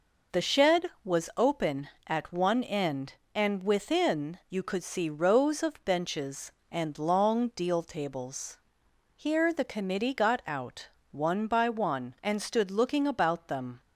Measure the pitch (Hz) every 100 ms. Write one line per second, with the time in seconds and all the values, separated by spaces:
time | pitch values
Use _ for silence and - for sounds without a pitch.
0 | _ _ _ 180 - - 285 339 349 -
1 | 196 170 165 - 254 - 180 139 143 _
2 | - 156 - 175 185 240 - 202 180 139
3 | 135 - _ 208 208 202 190 202 - 330
4 | 339 156 147 175 _ 185 185 196 - -
5 | 160 151 180 233 285 294 320 - - 180
6 | 175 165 139 139 - _ _ 165 160 143
7 | 156 185 214 226 240 - 175 170 165 170
8 | 143 131 127 135 - - _ _ _ _
9 | _ _ 294 311 330 330 254 214 190 196
10 | 240 269 214 247 - 143 123 - - _
11 | _ 127 156 190 220 233 233 226 185 135
12 | 123 - 208 208 - 233 190 196 254 294
13 | 285 269 165 170 - 135 127 123 _